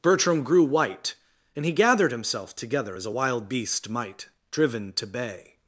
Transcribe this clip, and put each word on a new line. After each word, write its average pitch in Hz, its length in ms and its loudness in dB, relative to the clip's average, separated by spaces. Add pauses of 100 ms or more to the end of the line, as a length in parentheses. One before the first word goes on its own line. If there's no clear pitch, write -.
Bertram 170 420 2
grew 165 200 6
white 151 520 0 (400)
and 147 100 -6
he 170 60 0
gathered 202 400 4
himself 110 440 -6
together 113 420 -6
as 95 120 -8
a 110 40 -4
wild 120 400 -2
beast 113 400 -4
might, 110 400 -8 (220)
driven 117 440 0
to - 120 -4
bay. 101 480 -10 (140)